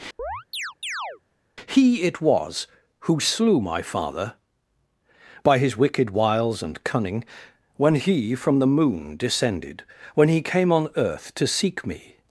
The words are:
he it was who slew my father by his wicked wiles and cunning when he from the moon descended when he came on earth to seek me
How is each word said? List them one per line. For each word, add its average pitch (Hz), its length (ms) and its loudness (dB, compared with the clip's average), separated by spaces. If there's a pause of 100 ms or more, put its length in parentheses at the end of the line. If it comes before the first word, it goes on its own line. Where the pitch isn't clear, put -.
(1700)
he 247 360 4
it 175 180 -2
was 98 480 0 (320)
who 160 200 0
slew 214 420 2
my 85 200 -4
father 85 520 -6 (1120)
by 139 140 6
his 123 180 0
wicked 131 340 2
wiles 110 500 0
and 78 220 -8
cunning 110 400 -2 (540)
when 151 180 4
he 131 400 0
from 139 240 2
the 131 80 4
moon 110 480 0
descended 85 720 -4 (300)
when 151 120 6
he 165 140 2
came 180 320 2
on 156 240 2
earth 92 380 -4
to 139 120 0
seek - 400 -4
me - 300 -12 (140)